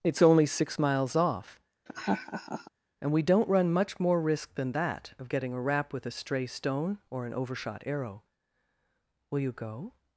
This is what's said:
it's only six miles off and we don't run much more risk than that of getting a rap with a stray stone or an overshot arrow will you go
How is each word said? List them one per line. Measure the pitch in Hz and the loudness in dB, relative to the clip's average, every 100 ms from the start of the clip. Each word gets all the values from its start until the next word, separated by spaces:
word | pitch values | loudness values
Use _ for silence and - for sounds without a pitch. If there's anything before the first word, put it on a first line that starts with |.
it's | 180 156 | 0 6
only | 165 165 151 | 8 10 6
six | - 156 - | 2 -2 2
miles | 147 135 131 | 2 2 2
off | 160 170 101 - - _ _ - - - 196 - - - - - _ _ _ | 2 2 0 -10 -20 _ _ -16 -8 -2 -4 -4 -12 -10 -12 -12 _ _ _
and | 143 | -2
we | 156 | 0
don't | 156 190 226 | 4 4 4
run | 190 175 | 2 2
much | 170 202 - | 0 -2 -2
more | 180 175 | 0 2
risk | 156 151 - | 2 -2 -4
than | - 131 | -6 -4
that | 139 165 101 - - | -2 -4 -4 -12 -16
of | 127 | -4
getting | 139 127 | -4 -2
a | 127 | -4
rap | 127 143 143 | 0 -2 -2
with | 135 - | -8 -8
a | |
stray | - - 135 127 | -10 -4 -4 -4
stone | - 143 135 170 208 _ | -4 -4 -2 -4 -6 _
or | 131 120 | -8 -6
an | |
overshot | 123 127 127 120 104 | -6 -4 -6 -6 -8
arrow | - 143 120 98 _ _ _ _ _ _ _ _ _ _ _ | -6 -6 -6 -10 _ _ _ _ _ _ _ _ _ _ _
will | 143 | -4
you | 135 | -4
go | 120 110 110 208 _ _ | -6 -10 -8 -12 _ _